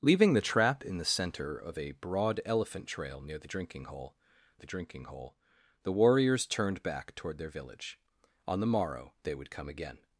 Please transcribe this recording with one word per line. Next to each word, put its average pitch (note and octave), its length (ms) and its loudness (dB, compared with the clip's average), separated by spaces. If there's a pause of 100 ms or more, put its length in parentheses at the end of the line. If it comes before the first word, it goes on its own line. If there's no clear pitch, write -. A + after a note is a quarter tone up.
Leaving F#3 300 8
the G#2+ 80 6
trap A#2+ 420 2
in F#2 140 -6
the E2+ 80 -4
center D2+ 500 -2
of - 220 -10
a C#2+ 140 -6
broad G2 520 0
elephant A2 440 -2
trail C#2 340 -8
near D2+ 160 -8
the D2 100 -14
drinking E2 380 -6
hole C2+ 300 -12 (400)
the - 100 -20
drinking F2 400 -8
hole, C#2 300 -14 (480)
the F#2+ 80 0
warriors B2+ 520 6
turned G2 380 -2
back C#2+ 320 -6
toward D#2 240 -8
their D#2+ 100 -8
village. C2+ 480 -12 (480)
On F#2 140 -2
the A2 80 0
morrow D#2 460 0 (120)
they D2+ 100 -4
would C2+ 160 -10
come C#2+ 180 -10
again. D2 300 -10 (200)